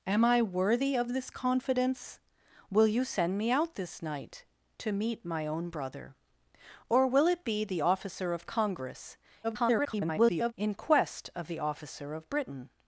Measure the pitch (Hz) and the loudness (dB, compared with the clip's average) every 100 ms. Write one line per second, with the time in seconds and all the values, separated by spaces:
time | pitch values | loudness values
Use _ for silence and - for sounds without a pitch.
0 | - 214 233 240 220 180 190 233 277 262 | 0 4 4 4 2 2 2 2 2 0
1 | 240 254 - - 254 254 - 254 254 254 | 0 -2 -4 -4 0 0 2 2 2 -2
2 | - - _ _ _ - _ 190 220 220 | -10 -20 _ _ _ -20 _ 4 4 4
3 | 254 - 175 196 220 262 330 - 180 - | 0 0 0 0 0 0 0 -4 -10 -8
4 | 160 147 127 - _ _ _ - 220 202 | -6 -6 -8 -16 _ _ _ -8 -4 -2
5 | 226 233 170 160 151 160 175 165 135 139 | -2 -4 -4 -4 -2 -4 -4 -6 -6 -8
6 | 127 - _ _ _ _ - - _ 247 | -14 -18 _ _ _ _ -20 -20 _ 2
7 | 262 262 330 349 - 208 208 180 151 190 | 4 4 4 2 -2 -2 0 2 2 2
8 | 190 - 180 170 - - 214 175 131 123 | -2 -6 -4 -4 -4 -2 0 -2 -8 -10
9 | - - _ - 226 220 240 233 285 214 | -18 -20 _ -8 -6 0 2 2 0 -2
10 | 165 160 233 170 233 - 208 202 - 294 | -2 2 2 4 -2 -2 -4 -4 2 4
11 | 175 - - - 160 156 151 147 147 - | 4 -6 -12 -10 -6 -4 -4 -4 -10 -10
12 | 147 156 - 294 - 139 123 _ | -8 -8 -4 -4 -4 -8 -12 _